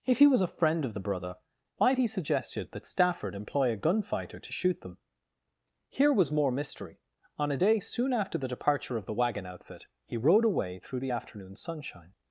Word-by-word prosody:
If 250 -2 +3
he 285 +2 +10
was 260 -7 +5
a 185 - +2
friend 160 -2 +1
of 125 -5 -3
the 105 - -5
brother 95 -1 -4 0.4
why - - +4
had 260 - +1
he 255 -2 +3
suggested 195 -8 -2
that - - -9
Stafford 180 -1 +1
employ 120 +6 0
a - - -2
gunfighter 185 - -1
to - - -10
shoot 180 -1 0
them? 90 -1 -12 0.9
Here 285 +2 +4
was 185 - +3
more 150 -3 +2
mystery. 125 - -4 0.4
On 145 0 0
a 140 - 0
day 215 +9 +4
soon 245 +6 0
after 215 -6 0
the 130 -2 -4
departure 130 -1 -1
of 105 - -6
the - - -4
wagon 115 -4 -1
outfit 90 0 -12 0.2
he - - -5
rode 170 - +5
away 95 - 0
through 125 +7 -6
the 130 -1 -2
afternoon 100 -5 -6
sunshine. 125 - -6
145 Hz, 205 wpm, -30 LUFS, -, 0.9 s, he